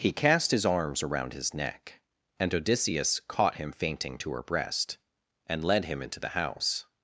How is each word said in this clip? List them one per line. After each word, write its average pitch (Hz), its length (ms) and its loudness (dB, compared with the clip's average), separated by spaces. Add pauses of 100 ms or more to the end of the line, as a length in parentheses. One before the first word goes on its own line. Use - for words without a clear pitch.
He 101 100 4
cast 156 380 4
his 110 160 4
arms 82 380 2
around 67 300 -2
his 67 200 -4
neck, - 460 -6 (400)
and 92 160 2
Odysseus 85 640 2
caught - 380 0
him 76 180 -6
fainting 71 460 -4
to 76 120 -6
her 64 100 -4
breast, - 560 -4 (500)
and 80 160 -2
led 98 220 4
him 71 180 -4
into - 180 -8
the - 120 -4
house. - 540 -4 (180)